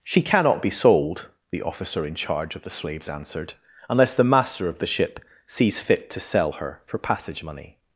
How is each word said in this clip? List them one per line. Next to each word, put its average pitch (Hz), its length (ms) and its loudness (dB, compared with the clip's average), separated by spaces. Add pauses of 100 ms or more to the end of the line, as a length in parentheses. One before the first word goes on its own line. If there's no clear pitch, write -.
"She - 180 2
cannot 170 400 2
be 101 80 -2
sold," 85 600 4 (220)
the 87 100 -6
officer 82 440 -6
in 78 100 -10
charge 80 400 -6
of - 80 -14
the 92 80 -12
slaves 78 380 -2
answered, 76 460 -8 (340)
"unless 123 260 4
the 123 100 4
master 127 440 2
of 80 100 -6
the 95 80 -4
ship - 340 -2 (260)
sees - 340 2
fit - 300 0
to 95 100 -4
sell 80 320 0
her 71 320 -10
for - 140 -8
passage - 460 -4
money." 76 340 -16 (200)